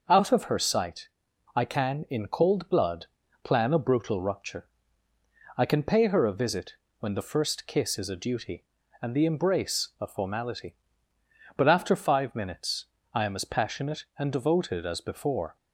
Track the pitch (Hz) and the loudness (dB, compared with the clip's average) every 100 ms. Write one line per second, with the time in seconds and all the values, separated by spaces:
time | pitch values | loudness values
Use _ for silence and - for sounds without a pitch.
0 | - 190 202 240 - 107 - 110 87 - | 6 4 6 2 2 -2 0 0 -2 -10
1 | - _ _ _ _ - 120 147 131 139 | -20 _ _ _ _ -2 0 0 -2 -4
2 | - 123 101 - 170 202 - 170 87 85 | -4 -6 -4 2 2 2 2 2 2 -2
3 | - _ _ _ - 127 117 160 123 123 | -12 _ _ _ 0 2 4 2 4 0
4 | - 101 95 98 - 87 _ _ _ _ | 2 -2 -2 -4 -10 -12 _ _ _ _
5 | _ _ _ _ - - 123 151 143 214 | _ _ _ _ -12 -2 2 2 4 4
6 | 226 185 113 98 120 98 - - _ _ | 4 4 2 0 -2 -2 -8 -20 _ _
7 | 110 101 - 151 151 - - 151 123 - | -4 -4 -2 -2 -2 -4 -2 -2 -2 -4
8 | 95 90 123 120 - 85 _ _ _ _ | -6 -6 -4 -4 -6 -12 _ _ _ _
9 | 120 127 165 151 180 175 98 - - _ | -4 0 0 2 0 0 -2 -4 -6 _
10 | 104 - 95 107 120 110 110 _ _ _ | -8 -6 -4 -4 -6 -8 -12 _ _ _
11 | _ _ _ _ - - 135 180 - 190 | _ _ _ _ -20 2 6 6 4 2
12 | - 139 139 117 95 85 - - - _ | 4 2 2 -4 -6 -6 -8 -8 -10 _
13 | _ 117 104 95 - - 107 - 143 151 | _ -2 -2 -2 -2 -2 -2 -2 -6 -6
14 | - - 143 135 131 175 170 90 85 85 | -12 -6 -2 0 2 2 0 -4 -4 -6
15 | - - 147 123 80 _ _ | -8 -4 -4 -2 -6 _ _